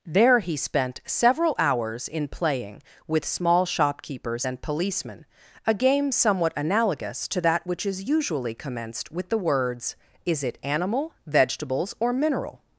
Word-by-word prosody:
There 230 Hz, +9 st, +6 dB
he 170 Hz, -8 st, -4 dB
spent 130 Hz, -2 st, -1 dB
several 290 Hz, +6 st, +3 dB
hours 120 Hz, -6 st, 0 dB
in 155 Hz, -2 st, -4 dB
playing, 135 Hz, -, -3 dB, 0.2 s
with 155 Hz, -1 st, 0 dB
small 175 Hz, +2 st, +2 dB
shopkeepers 130 Hz, -6 st, -1 dB
and 130 Hz, -1 st, -4 dB
policemen, 180 Hz, +6 st, -3 dB, 0.4 s
a 220 Hz, -, +4 dB
game 270 Hz, +4 st, +3 dB
somewhat 190 Hz, -9 st, +4 dB
analogous 190 Hz, +1 st, 0 dB
to 180 Hz, -, -2 dB
that 170 Hz, +1 st, +2 dB
which 180 Hz, +2 st, -3 dB
is 195 Hz, -1 st, -3 dB
usually 170 Hz, -, -1 dB
commenced 115 Hz, -2 st, -6 dB
with 180 Hz, +5 st, -6 dB
the 225 Hz, -, +1 dB
words 130 Hz, -, -1 dB, 0.3 s
"Is 160 Hz, -5 st, +1 dB
it 125 Hz, -, -4 dB
animal, 195 Hz, -, -1 dB
vegetables, 150 Hz, +3 st, +1 dB
or 240 Hz, +1 st, +2 dB
mineral?" 295 Hz, +3 st, -2 dB
165 Hz, 145 wpm, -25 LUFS, 135-210 Hz, 0.4 s, There